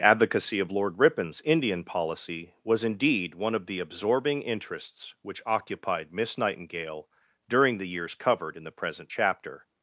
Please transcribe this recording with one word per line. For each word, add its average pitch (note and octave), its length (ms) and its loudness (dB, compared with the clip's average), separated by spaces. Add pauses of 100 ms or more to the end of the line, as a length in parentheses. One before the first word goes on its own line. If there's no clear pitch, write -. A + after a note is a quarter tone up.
Advocacy A2 560 4
of F#2 140 0
Lord G2 280 0
Ripon's G2+ 460 2
Indian B2+ 400 2
policy E2 720 -4 (100)
was A2 200 2
indeed A2 500 0
one G#2+ 200 0
of G2 120 -2
the F#2+ 140 -6
absorbing C3 600 0
interests - 800 -8
which - 240 -10
occupied F#2+ 680 -2
Miss G#2+ 280 -4
Nightingale E2+ 680 -4 (440)
during B2+ 260 4
the F#2+ 120 -6
years F2 260 -6
covered F2 420 0
in D#2+ 80 -14
the D#2+ 80 -10
present E2 380 -6
chapter. F#2 580 -2 (160)